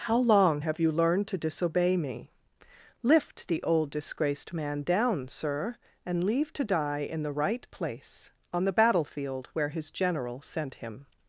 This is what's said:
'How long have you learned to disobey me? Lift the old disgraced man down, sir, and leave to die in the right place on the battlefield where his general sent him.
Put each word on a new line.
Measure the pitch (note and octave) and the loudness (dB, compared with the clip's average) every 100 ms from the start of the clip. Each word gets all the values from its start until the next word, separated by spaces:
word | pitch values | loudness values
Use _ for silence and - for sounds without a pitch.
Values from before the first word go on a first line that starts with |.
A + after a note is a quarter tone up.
'How | - A#3 | 0 2
long | A#3+ G#3 F#3 D3 | 6 6 6 4
have | D#3 D#3 | -2 2
you | D#3+ | 2
learned | D#3 E3 F3+ G#3 | 4 4 2 0
to | E3+ | -2
disobey | D#3+ - F3 F3+ F3 F#3 | -4 -2 0 2 2 2
me? | C#3+ B2 C#3 _ _ _ - - - _ | -2 -6 -10 _ _ _ -20 -20 -20 _
Lift | A#3 D4+ - - - | 4 4 4 -20 -4
the | E3 | -2
old | - E3 D3+ | 2 0 0
disgraced | D3+ - - D3 C#3+ - | -4 -8 -2 -2 -2 -6
man | E3 D3 D3 | -4 -2 -2
down, | C#3+ F#3 A#3+ E3+ C3 | 0 2 2 0 -4
sir, | - D3+ C#3+ G3 A#3+ _ _ - | -6 -4 -2 -4 -8 _ _ -4
and | F3 | -2
leave | F#3 B3 D4+ | 0 0 -2
to | - | -4
die | A#3 F3 D3 D3 | 0 0 0 -2
in | D3 D#3+ | -4 -4
the | D3 | -4
right | C#3+ D#3 A#3+ - | -2 -2 -2 -8
place | - D#3+ A#2+ - - - _ _ | -6 -6 -6 -12 -16 -18 _ _
on | F3 | -2
the | F#3+ | 0
battlefield | F#3+ A3+ F#3+ D3 - C#3 C3 B2+ | 4 4 4 0 -4 -4 -6 -6
where | E3 D3 | -4 -2
his | D#3+ D#3 | -4 -8
general | - F#3 E3 A#2+ B2+ | -2 0 0 -4 -6
sent | - E3 C#3+ - | -8 -6 -6 -8
him. | A#2 A2 C#3 _ | -10 -10 -16 _